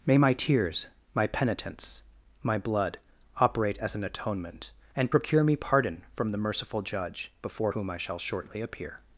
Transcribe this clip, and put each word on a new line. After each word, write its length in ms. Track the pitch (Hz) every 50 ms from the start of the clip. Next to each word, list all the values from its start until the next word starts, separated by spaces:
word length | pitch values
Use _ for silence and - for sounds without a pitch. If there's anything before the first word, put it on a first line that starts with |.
| _
May 120 | - 135
my 160 | 139 143 135 127
tears, 540 | - - - 147 120 98 82 82 - - - _ _ _ _ _
my 140 | 113 107
penitence, 720 | - - - 139 120 101 - - 85 - - - - - - - - - - _ - _ _
my 160 | - 127 110
blood 400 | 101 - 113 107 104 98 85 - - _ - _ _ - _ _
operate 400 | - 127 120 - 117 110 104 101
as 180 | - 110 101 -
an 80 | 107 101
atonement, 680 | 92 - - - 117 104 95 85 85 - - - - - - _ - -
and 160 | 139 131 123
procure 340 | - 143 - - 156 156 151
me 140 | 151 151
pardon 480 | 143 - - 135 135 127 98 82 85 - - -
from 160 | - 120 110
the 60 | 104
merciful 440 | 101 107 107 101 - - - - 107
Judge 520 | 98 - - 98 90 87 - - - - _ _
before 320 | - 104 - - 110 104
whom 220 | 95 110 101 95
I 80 | 90 87
shall 200 | - - 87 87
shortly 420 | - - 110 92 87 - - 104
appear." 400 | 113 110 - - - - - - - - -